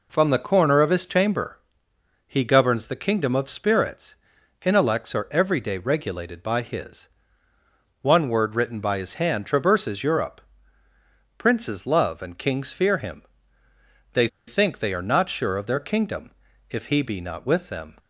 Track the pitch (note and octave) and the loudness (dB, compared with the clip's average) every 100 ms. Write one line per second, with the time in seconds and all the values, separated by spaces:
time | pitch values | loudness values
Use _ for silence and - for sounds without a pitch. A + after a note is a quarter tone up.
0 | _ - D#3 C3 - G3 D#3 C#3+ D3+ F3+ | _ 0 2 2 2 4 6 6 4 2
1 | - F3+ G3+ F3 - - _ _ _ _ | 0 0 2 0 -6 -12 _ _ _ _
2 | _ _ _ C#3 A#2 C3+ B2 A#2 - - | _ _ _ -2 4 4 6 0 -2 -6
3 | - G#3 C3+ C3 C3+ - G#3 A3 E2+ - | -2 0 0 -2 -2 -4 0 2 0 -6
4 | - - _ _ _ _ F3+ G3+ C3 A2+ | -20 -20 _ _ _ _ 2 2 2 0
5 | - A2 G2+ D#3 F#3+ D#3+ G#2+ F#2+ G#2+ D#3 | -2 -4 -2 0 0 -2 -2 -4 -2 -2
6 | A2 F2 E2+ E2+ G#2+ A#2+ A#2 F#2 D2+ - | -2 -8 -10 -10 -4 -4 -4 -10 -10 -18
7 | - _ _ _ _ _ _ _ _ _ | -20 _ _ _ _ _ _ _ _ _
8 | C3 E3+ C#3+ A2+ A2 A2 A#2+ A2+ G#2 G2 | 4 4 4 0 0 0 -2 -2 -2 -2
9 | F#2 - E3+ A2+ G2+ C#3+ E3 G#3 - G2+ | -4 -4 -2 -2 -2 0 2 2 0 -4
10 | C#3+ D#3+ D#2+ - _ _ _ _ _ _ | -2 -2 -2 -8 _ _ _ _ _ _
11 | _ _ _ _ A3+ A#3 - G2 B2 D#3+ | _ _ _ _ 0 0 -2 -6 0 2
12 | G#2 D#2+ F2+ F2 C#3+ C3 C3 - F#3+ F3+ | 2 -4 -12 -4 -2 -2 -6 -2 -2 0
13 | G#2 D2 _ _ _ _ _ _ _ _ | -6 -12 _ _ _ _ _ _ _ _
14 | _ - A#2 _ - - G3+ - G#2+ F2+ | _ 0 0 _ -6 0 0 0 -4 -4
15 | F#2+ D3 F#3 - A2 F#2+ G#2+ C3 - A3 | 0 0 0 -2 -2 -2 -2 -6 -2 -2
16 | G#3+ E2+ - _ _ _ _ A#2 - D3 | -2 -6 -10 _ _ _ _ -10 -2 -2
17 | B2 G2 F2 E2 B2 F3 - F2 D#2 - | -2 -6 -6 -8 -2 -2 -2 -10 -10 -18